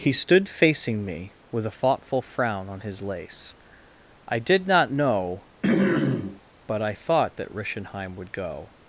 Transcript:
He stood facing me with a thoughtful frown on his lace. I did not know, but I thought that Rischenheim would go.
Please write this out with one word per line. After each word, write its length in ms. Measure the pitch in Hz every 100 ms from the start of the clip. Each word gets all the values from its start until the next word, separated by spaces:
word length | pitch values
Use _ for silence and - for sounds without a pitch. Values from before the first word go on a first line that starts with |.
He 120 | 143
stood 360 | 127 - 185 196
facing 560 | - 165 151 - 107
me 260 | 98 82 95 - -
with 120 | 117
a 60 | 107
thoughtful 540 | - 131 135 - 131
frown 440 | - - 120 98 95
on 120 | 98
his 240 | 104 95
lace. 500 | 98 92 78 - - - - - - - - - -
I 120 | 120
did 260 | 117 185
not 260 | 185 180 127
know, 540 | 139 143 104 90 95 - - - 165 190 156 143 120 98 - - _ -
but 120 | 110
I 140 | 107
thought 400 | 101 - 165 107
that 180 | - -
Rischenheim 640 | 98 101 110 95 98 95
would 160 | 92 90
go. 380 | - 90 71 82 -